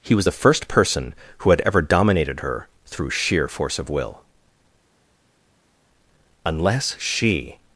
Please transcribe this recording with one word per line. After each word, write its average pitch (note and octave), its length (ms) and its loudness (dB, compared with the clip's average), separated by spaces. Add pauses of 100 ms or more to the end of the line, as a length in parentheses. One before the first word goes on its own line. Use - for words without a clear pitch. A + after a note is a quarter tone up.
He A#2+ 120 2
was G2+ 100 2
the F2+ 80 2
first - 360 2
person - 460 0 (260)
who G2 120 2
had E2 140 6
ever F#2+ 160 4
dominated F2+ 600 2
her B1 260 -8 (200)
through C#2+ 240 -6
sheer - 360 0
force - 340 -6
of D#2+ 100 -8
will. C2+ 340 -6 (2250)
Unless F#2 540 -2
she D#2 580 -2 (200)